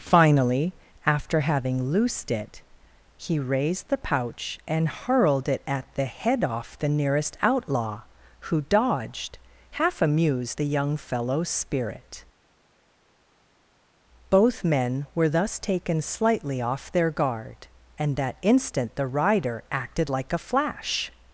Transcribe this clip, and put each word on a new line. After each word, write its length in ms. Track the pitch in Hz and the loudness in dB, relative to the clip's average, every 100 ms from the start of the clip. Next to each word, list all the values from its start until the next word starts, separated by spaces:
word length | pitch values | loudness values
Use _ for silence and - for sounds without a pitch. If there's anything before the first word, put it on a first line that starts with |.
Finally, 720 | - 175 156 147 123 127 170 - - - | 6 6 8 6 4 2 -2 -4 -20 -4
after 360 | - 147 - 160 | 0 0 0 0
having 420 | 143 143 127 127 | 2 0 0 -2
loosed 480 | 127 180 240 - - | 0 0 0 -2 -4
it, 320 | 110 107 - - - - - _ | -4 -4 -16 -20 -20 -20 -20 _
he 220 | - - 160 | -16 -2 -2
raised 500 | 127 135 147 185 - | 0 0 0 -2 -4
the 160 | 269 | -4
pouch 540 | - 139 120 - - - - | 0 -2 -2 -8 -12 -12 -4
and 380 | 160 160 - | 0 0 -2
hurled 420 | - 262 175 139 135 | 0 4 4 4 0
it 140 | 135 - | -2 -2
at 260 | 139 - | -6 -4
the 120 | - | -6
head 380 | 135 - 226 262 | -6 -4 -2 0
off 340 | 151 117 - - | 0 -4 -8 -4
the 100 | 147 | 0
nearest 480 | 147 143 143 151 - | 0 2 0 -2 -2
outlaw, 600 | 214 262 - 135 110 104 - - - - | 0 0 0 -2 -2 -8 -14 -20 -20 -20
who 160 | - 156 | -2 -2
dodged, 760 | 143 202 254 143 117 - - - - - - | 2 2 2 -2 -4 -10 -12 -14 -20 -20 -16
half 300 | - 330 - | -2 -2 2
amused 580 | 156 151 165 127 123 - | 2 4 2 0 -4 -4
the 80 | 147 | -2
young 300 | 143 143 147 | 0 0 -2
fellow's 500 | - 123 120 139 170 | -4 -4 0 -2 0
spirit. 800 | - - 139 110 - - - - _ _ _ _ _ _ _ _ _ _ _ _ _ _ _ _ _ _ - - | -2 -2 -2 -4 -6 -14 -18 -18 _ _ _ _ _ _ _ _ _ _ _ _ _ _ _ _ _ _ -20 2
Both 360 | 190 208 - 170 | 4 6 2 0
men 400 | 143 123 131 143 - | 2 2 -2 -4 0
were 140 | 160 | 2
thus 280 | 165 208 - | 2 0 -4
taken 440 | - 180 - 160 | -2 -2 0 -2
slightly 600 | - - 220 226 143 131 | -2 0 2 2 -2 -2
off 300 | 120 135 - | -2 -4 -2
their 180 | 180 165 | 0 0
guard, 560 | 156 139 113 117 113 - - - - | 0 -2 -2 -10 -16 -20 -20 -20 -4
and 180 | 151 135 | -2 0
that 200 | 131 - | -2 0
instant 540 | 190 254 - - 117 - | 4 4 2 -2 -2 -4
the 120 | 135 | -2
rider 560 | 139 170 214 127 113 - | 0 2 2 0 -6 -6
acted 380 | 139 120 - 151 | -6 -4 -4 -2
like 240 | 135 131 | -2 -2
a 40 | 170 | -6
flash. 720 | - 262 294 - - - - - - | 0 -2 -2 -6 -6 -6 -6 -12 -20